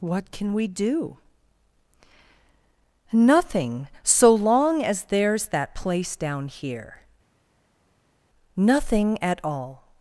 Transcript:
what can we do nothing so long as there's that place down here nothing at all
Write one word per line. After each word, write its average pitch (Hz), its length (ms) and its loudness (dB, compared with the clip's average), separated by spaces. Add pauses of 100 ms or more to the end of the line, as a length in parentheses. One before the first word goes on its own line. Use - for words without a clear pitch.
what 180 300 -6
can 202 220 -6
we 220 140 -2
do 214 520 -4 (1900)
nothing 220 760 2 (160)
so 226 320 6
long 262 480 2
as 196 200 -4
there's 208 440 0
that 143 260 -6
place 180 440 -4
down 143 320 -6
here 123 480 -12 (1600)
nothing 214 680 2
at 180 200 -4
all 135 440 -8 (140)